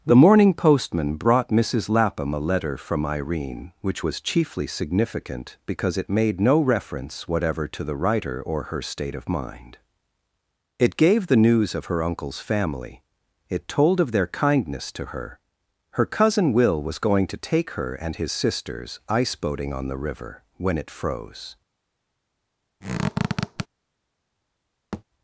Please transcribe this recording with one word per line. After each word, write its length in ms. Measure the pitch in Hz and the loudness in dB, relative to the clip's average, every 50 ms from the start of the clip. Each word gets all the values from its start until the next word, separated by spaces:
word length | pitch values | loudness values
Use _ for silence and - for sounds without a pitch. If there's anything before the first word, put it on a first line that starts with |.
| _ | _
THE 120 | - 120 | 8 8
morning 400 | 123 147 190 214 214 202 196 175 | 10 10 10 10 8 8 6 4
postman 580 | - - 160 147 135 - - - 85 76 73 78 | 4 4 4 4 4 2 -2 -2 -2 -2 -2 -4
brought 380 | 76 - 117 120 131 - - | 0 2 2 2 2 2 2
Missus 360 | 107 113 113 - - 117 95 | 2 2 2 2 -2 -4 -2
Lapham 460 | - 107 113 113 101 - - 73 71 73 | 2 2 2 2 2 0 -4 -4 -4 -4
a 60 | 73 | -2
letter 360 | 76 82 92 92 80 76 69 | -2 0 0 0 -2 -4 -6
from 300 | 65 - - 85 76 73 | -8 -6 -4 -2 -2 -2
Irene, 680 | 73 76 73 69 71 85 80 71 67 62 60 71 85 _ _ | -2 -4 -6 -4 -4 -4 -4 -4 -6 -8 -10 -12 -14 _ _
which 220 | - 95 95 - | -4 -4 -4 -2
was 200 | - 80 - - | -4 -4 -4 -4
chiefly 440 | _ - - 170 160 - - 90 73 | _ -2 0 0 -2 0 -4 -6 -6
significant 920 | - - - 95 76 85 98 113 - - 78 _ - 69 62 62 - - _ _ | -6 -4 -6 -4 0 2 0 0 0 -2 -10 _ -8 -10 -10 -10 -12 -18 _ _
because 300 | - 92 - - 95 82 | -8 -6 -2 -2 -2 0
it 120 | 95 - - | -2 -2 0
made 300 | 98 110 113 110 95 87 | 0 2 2 2 2 2
no 220 | 101 120 143 160 | 4 4 4 4
reference 640 | 151 127 120 101 - - 76 69 65 73 - - - | 4 2 0 0 -2 -6 -8 -8 -8 -10 -12 -14 -6
whatever 400 | - 82 82 80 80 78 78 78 | -4 -2 0 0 0 0 -2 -4
to 160 | 73 - - | -6 -6 -6
the 140 | 78 73 73 | -6 -6 -4
writer 440 | 69 82 101 113 110 - 76 64 64 | -2 0 0 0 0 -2 -4 -8 -6
or 220 | - - 80 76 | -6 -4 -4 -4
her 180 | 69 - 82 73 | -4 -6 -8 -8
state 360 | 65 - - - 76 69 65 | -8 -8 -8 -6 -6 -6 -6
of 120 | 65 - - | -8 -4 -4
mind. 480 | 90 76 65 55 - 60 60 60 60 _ _ _ _ _ _ _ _ _ _ _ _ _ _ _ _ _ _ _ _ - | -4 -4 -4 -8 -12 -16 -18 -20 -20 _ _ _ _ _ _ _ _ _ _ _ _ _ _ _ _ _ _ _ _ 2
It 160 | 123 113 - | 2 2 4
gave 320 | - 156 170 208 233 190 | 4 4 4 4 2 2
the 80 | - 139 | 4 4
news 400 | 113 107 117 117 113 107 92 - | 6 6 6 6 4 2 0 -2
of 120 | 82 - | -6 -4
her 140 | - 90 82 | -2 -2 0
uncle's 380 | 82 85 82 - 78 71 67 - | 0 -2 -2 -4 -6 -8 -8 -10
family; 640 | - - 110 104 98 82 69 64 60 57 58 - _ _ _ _ _ _ _ _ _ _ | -4 -4 -2 0 0 -2 -4 -6 -8 -12 -14 -18 _ _ _ _ _ _ _ _ _ _
it 180 | 95 85 _ | -6 -6 _
told 320 | - - - 147 170 185 180 | -4 2 2 4 4 4 2
of 140 | 170 123 | 0 0
their 160 | 113 104 90 - | 0 0 0 -2
kindness 640 | - - 147 143 147 139 - 73 69 60 - - | -2 -2 0 2 2 2 0 -2 -6 -8 -8 -10
to 140 | _ - 71 | _ -10 -10
her; 340 | - - 67 58 57 - _ _ _ _ _ _ _ _ _ _ _ | -8 -8 -10 -10 -10 -14 _ _ _ _ _ _ _ _ _ _ _
her 140 | - - 117 | 0 0 0
cousin 480 | - - - 214 220 208 220 185 147 | 0 2 2 2 2 4 2 2 4
Will 280 | 107 120 123 107 85 76 | 4 4 4 4 2 0
was 160 | 73 78 78 | -4 -6 -6
going 300 | - - 110 101 98 95 | -2 0 2 2 2 2
to 100 | 85 - | 0 -2
take 340 | - - - 165 165 165 - | -12 -6 -2 -2 -2 -2 -4
her 240 | - - 69 64 65 | -6 -6 -6 -6 -6
and 200 | 65 78 82 78 | -6 -6 -8 -4
his 180 | - 82 76 | -4 -6 -6
sisters 680 | - - - 117 - - - - 64 58 60 64 - - _ | -4 0 0 0 -2 -2 -8 -10 -10 -10 -12 -14 -16 -18 _
ice 260 | - 107 120 127 - - | -2 0 0 0 -2 -4
boating 380 | - - 80 73 69 71 71 | -4 -4 -4 -4 -4 -4 -6
on 160 | 69 67 67 | -4 -4 -6
the 80 | 65 67 | -6 -6
river, 480 | 67 71 76 69 - 62 55 53 - _ _ _ | -4 -6 -6 -8 -8 -12 -16 -16 -18 _ _ _
when 200 | - 90 92 85 | -4 -2 -2 -2
it 120 | 78 - - | -2 -4 -8
froze. 680 | - - - 80 65 57 55 52 - - - - - _ _ _ _ _ _ _ _ _ _ _ _ _ _ _ _ _ _ _ _ _ _ _ _ _ 92 - 64 - - - - - - - - - - - _ - - _ _ _ _ _ _ _ _ _ _ _ _ _ _ _ _ _ _ _ _ _ _ _ _ _ - - _ _ _ _ | -12 -6 -6 -4 -4 -6 -10 -14 -16 -16 -18 -18 -18 _ _ _ _ _ _ _ _ _ _ _ _ _ _ _ _ _ _ _ _ _ _ _ _ _ -10 -8 -6 -4 -4 -4 -2 -2 -4 -2 -2 -4 -4 -6 _ -14 -14 _ _ _ _ _ _ _ _ _ _ _ _ _ _ _ _ _ _ _ _ _ _ _ _ _ -14 -14 _ _ _ _